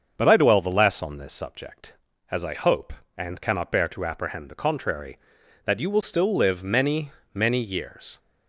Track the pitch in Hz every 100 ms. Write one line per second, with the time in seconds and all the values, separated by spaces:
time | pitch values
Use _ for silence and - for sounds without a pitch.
0 | _ - 127 214 139 104 90 92 104 -
1 | 78 71 71 - - - - - - _
2 | _ _ _ 95 85 76 - 98 - -
3 | _ - 90 87 - 95 85 101 85 -
4 | 85 80 85 87 71 76 151 156 - 76
5 | 69 - _ _ _ _ - 101 170 208
6 | - 170 196 180 98 90 95 117 139 156
7 | 147 - _ 98 113 123 110 92 69 -
8 | - - _ _